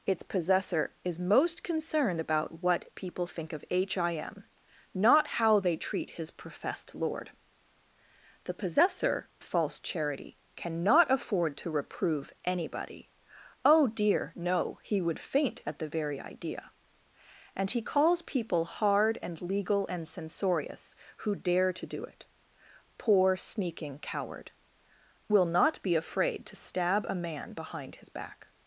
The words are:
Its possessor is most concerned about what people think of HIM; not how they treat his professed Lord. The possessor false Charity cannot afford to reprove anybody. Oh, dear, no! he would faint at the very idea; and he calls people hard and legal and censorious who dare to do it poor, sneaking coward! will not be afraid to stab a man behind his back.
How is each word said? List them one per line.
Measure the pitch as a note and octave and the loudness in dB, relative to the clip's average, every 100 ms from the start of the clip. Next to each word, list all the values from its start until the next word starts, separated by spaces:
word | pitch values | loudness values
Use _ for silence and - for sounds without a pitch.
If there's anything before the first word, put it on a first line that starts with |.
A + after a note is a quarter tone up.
Its | - F#3+ | 0 -2
possessor | - F#3+ E3 F#3+ F#3+ E3 - _ | -2 -2 2 2 2 0 -2 _
is | F3+ E3 | -6 -2
most | F3+ A3 E4 - | 4 4 4 -2
concerned | - D#4+ - D#4 A#3 E3+ | -2 -2 0 2 2 0
about | D#3+ D#3 - E3 | 0 -2 -2 -2
what | F3+ E3+ - | 0 0 -2
people | - F#3 - F3+ | -10 -8 -4 -4
think | - D#3+ | -4 -6
of | D3+ - | -8 -2
HIM; | F3+ F#3+ G3+ E3+ E3 - - - _ _ - _ | -2 0 0 0 -2 -6 -12 -18 _ _ -20 _
not | F#3 G#3+ D4+ - - | 2 6 6 2 2
how | A3+ G#3+ | 4 6
they | F3+ D#3+ | 4 -2
treat | - F#3 - | -2 -4 -4
his | - D#3+ | -8 -8
professed | - E3+ - C#3 - - | -8 -14 -6 -6 -4 -8
Lord. | - D#3+ C#3 - - _ _ _ _ _ _ _ _ - _ | -4 -2 -2 -10 -18 _ _ _ _ _ _ _ _ -20 _
The | - | -8
possessor | F3+ F#3 G#3 F#4 - C#3 - - _ | -4 0 2 2 2 0 -2 -6 _
false | - F3 D3 - | -2 0 0 -4
Charity | - E3+ D3+ C#3 - _ _ - | -6 -4 -4 -4 -10 _ _ -10
cannot | E3+ E3 F3 C#4+ - | -6 -2 4 4 4
afford | B3+ - F#3 E3 C#3+ | 0 2 0 0 -2
to | E3+ | -2
reprove | D3+ - - F3+ D3+ C#3 - - | -2 -4 -2 0 0 -4 -6 -4
anybody. | F3+ E3 - - - - _ _ - - _ - | -2 -4 -6 -8 -12 -18 _ _ -20 -20 _ 6
Oh, | A3 B3+ | 6 6
dear, | G#3+ G#3 F3 D#3+ - | 4 2 2 0 -4
no! | F3 F3+ - - | 0 0 0 -6
he | - G3+ | -2 0
would | E3+ D#3+ | 0 -2
faint | - C#4 C4+ - - | 0 0 0 -2 -8
at | C#3+ | -6
the | D#3 | -4
very | D#3+ D3+ C#3 | -2 -4 -6
idea; | - - E3 - - _ _ _ _ _ - - - | -8 -8 -6 -6 -10 _ _ _ _ _ -20 -20 -12
and | - G3 | -4 -2
he | A#3+ | -2
calls | A3 C#4+ D#4+ F4 | 0 4 4 4
people | - B3+ A3 E3+ | 0 -4 0 0
hard | E3 - G#3 G3+ A3 A3 | 0 0 4 4 4 0
and | F3+ E3 | -6 -6
legal | F3 G3 F#3 G3+ F#3+ | -2 -2 2 0 0
and | F3+ D#3+ | -4 -6
censorious | - D#3+ - F#3+ E3+ - - - - - - | -8 -6 -2 2 2 0 -6 -6 -8 -18 -6
who | G#3+ F#3 | -4 -2
dare | - F3+ F#3 | 2 2 2
to | F3 D#3 | -2 -6
do | E3 | -6
it | - _ - _ _ _ - - _ - | -8 _ -20 _ _ _ -20 -20 _ -4
poor, | - G3 F#3+ F#3 | 4 6 4 2
sneaking | - - F3+ E3 D3 C#3+ | 0 0 -2 -4 -10 -8
coward! | - D3 A2+ - - _ _ _ _ _ _ _ _ | -6 -6 -6 -8 -14 _ _ _ _ _ _ _ _
will | G#3 | 4
not | F3+ - C#4 - | 4 4 2 2
be | G3 | 0
afraid | E3 - F#3+ D#3+ - - | 0 0 -2 0 -2 -6
to | |
stab | - - F#3 F3 G3+ G3+ | -4 -4 -2 0 0 0
a | |
man | F#3 E3+ D3 - | -4 -4 -6 -8
behind | G#3 D#3 D#3 C3+ - | -10 -8 -8 -10 -14
his | - | -12
back. | - - - - _ | -10 -10 -14 -20 _